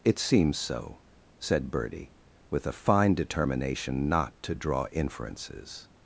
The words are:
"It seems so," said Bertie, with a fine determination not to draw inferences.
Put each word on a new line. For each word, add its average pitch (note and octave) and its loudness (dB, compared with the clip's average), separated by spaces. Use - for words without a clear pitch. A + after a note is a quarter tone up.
"It A2 4
seems E2 4
so," - -8
said C#2 -2
Bertie, B1 -6
with D2 -2
a C2+ -4
fine G2+ 4
determination C2+ 0
not D#2+ 0
to E2+ -4
draw C#2 -2
inferences. - -6